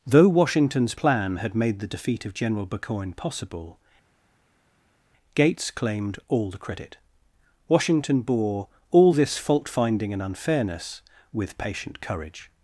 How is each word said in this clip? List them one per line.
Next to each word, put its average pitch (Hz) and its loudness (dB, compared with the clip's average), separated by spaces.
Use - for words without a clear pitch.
Though 147 8
Washington's 151 2
plan 101 0
had 98 -4
made 113 0
the 104 -8
defeat - -6
of 101 -10
General 107 -2
Burgoyne 98 -6
possible, 85 -10
Gates 151 2
claimed 104 -4
all 110 0
the 95 -10
credit. - -12
Washington 151 2
bore 107 -2
all 180 8
this 143 2
fault 147 0
finding 110 0
and 98 -4
unfairness 95 -4
with 104 -6
patient - -8
courage. - -10